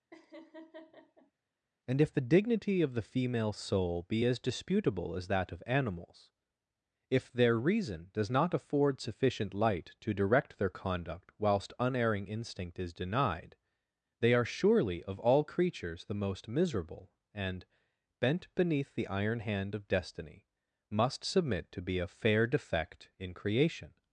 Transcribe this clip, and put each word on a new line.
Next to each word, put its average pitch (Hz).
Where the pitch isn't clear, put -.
And 131
if 151
the 147
dignity 196
of 135
the 113
female 120
soul 87
be 113
as 123
disputable 107
as 90
that 95
of 90
animals, 117
if -
their 117
reason 120
does 107
not 147
afford 143
sufficient 110
light 101
to 107
direct 101
their 98
conduct 87
whilst 101
unerring 117
instinct 104
is 87
denied, 95
they 120
are 120
surely 180
of 98
all 135
creatures 156
the 107
most 98
miserable 110
and, 92
bent 147
beneath 160
the -
iron 104
hand 101
of 104
destiny, 85
must 113
submit 120
to -
be 90
a 87
FAIR 110
DEFECT -
in 92
creation. 117